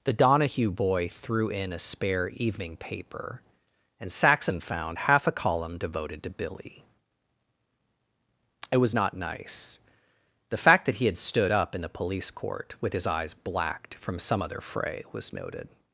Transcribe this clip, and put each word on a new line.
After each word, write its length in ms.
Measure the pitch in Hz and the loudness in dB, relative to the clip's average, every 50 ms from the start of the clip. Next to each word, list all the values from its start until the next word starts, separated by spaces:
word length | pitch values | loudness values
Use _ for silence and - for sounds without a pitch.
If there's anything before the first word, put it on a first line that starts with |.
| _ | _
The 100 | 139 120 | 0 4
Donahue 580 | - 139 127 139 147 151 139 - - 117 104 | 6 6 6 8 6 4 2 2 0 0 0
boy 380 | 90 - 98 95 92 90 87 87 | 0 0 0 2 2 0 0 -4
threw 400 | - - - - 113 113 110 104 | -6 -12 -6 -2 0 0 0 0
in 220 | - 98 98 92 | -2 -4 -4 -4
a 60 | 87 | -2
spare 520 | 85 - - - - - 98 92 92 90 95 | -2 0 0 0 0 0 0 0 0 -2 -4
evening 460 | - - 120 113 104 - 92 82 82 | -4 -2 -2 -2 -2 -2 -8 -10 -10
paper, 680 | - - - 104 95 - _ - - - - - 123 _ _ _ _ _ _ _ _ _ _ _ _ | -12 -10 -10 -10 -10 -10 _ -12 -12 -10 -10 -12 -12 _ _ _ _ _ _ _ _ _ _ _ _
and 120 | - 95 | -8 -4
Saxon 480 | - - - 147 147 - - - 95 82 | 0 4 6 6 6 6 2 0 0 -2
found 380 | - - - 85 82 80 85 | -4 -6 -6 -4 -4 -6 -6
half 320 | - - - 143 143 - | -2 2 4 4 4 4
a 60 | - | 0
column 440 | - - - 101 82 82 82 82 85 | -2 0 0 0 0 0 -2 -6 -6
devoted 460 | 85 - 87 80 80 78 71 76 78 | -6 -6 -4 -4 -4 -6 -6 -10 -8
to 60 | - 92 | -10 -10
Billy. 560 | 95 - 90 80 95 - - 98 - - - _ _ _ _ _ _ _ _ _ _ _ _ _ _ _ _ _ _ _ _ _ _ _ _ _ _ _ _ _ _ _ _ _ _ _ - - | -6 -6 -8 -8 -8 -10 -14 -16 -18 -20 -20 _ _ _ _ _ _ _ _ _ _ _ _ _ _ _ _ _ _ _ _ _ _ _ _ _ _ _ _ _ _ _ _ _ _ _ -4 2
It 60 | 131 | 4
was 180 | 127 127 117 | 4 4 4
not 240 | 113 113 101 92 - | 4 2 2 0 0
nice. 600 | 92 90 82 - - - - - - - - - - _ _ _ _ _ _ _ _ _ _ _ _ _ _ | -4 -6 -6 -8 -8 -4 -4 -2 -2 -2 -4 -6 -10 _ _ _ _ _ _ _ _ _ _ _ _ _ _
The 80 | 113 - | -6 4
fact 260 | - 160 170 190 - | 8 8 6 8 4
that 120 | - 107 | -2 0
he 100 | 101 120 | 2 2
had 120 | 107 87 - | 2 2 2
stood 340 | - - - 120 101 90 | 0 2 4 4 4 4
up 240 | 104 101 87 - - | 4 2 2 0 -4
in 60 | 90 | -6
the 80 | 82 82 | -6 -8
police 400 | - - 87 90 98 92 - - | -6 -6 -4 -4 -2 -2 -4 -4
court 460 | - - - 104 50 - - _ - _ | -4 -6 -8 -8 -6 -8 -10 _ -8 _
with 120 | - 101 - | -4 -2 0
his 140 | 92 85 | 0 0
eyes 260 | 95 80 80 80 78 - | 0 0 0 -2 -4 -6
blacked 600 | _ _ 104 87 92 82 80 78 - - _ - | _ _ -4 -2 -2 -2 -2 -4 -6 -12 _ -18
from 240 | - - - 92 85 | -10 -6 -6 -2 2
some 240 | - - - 101 87 | 2 4 4 2 0
other 160 | 80 - - | -4 -6 -8
fray 460 | - - - - - - - - - - - | -10 -6 -4 -2 -2 -2 -4 -6 -12 -10 -8
was 200 | - - - - | -6 -6 -6 -6
noted. 360 | 50 50 50 - 50 50 - - _ _ _ | -6 -8 -8 -8 -10 -10 -12 -16 _ _ _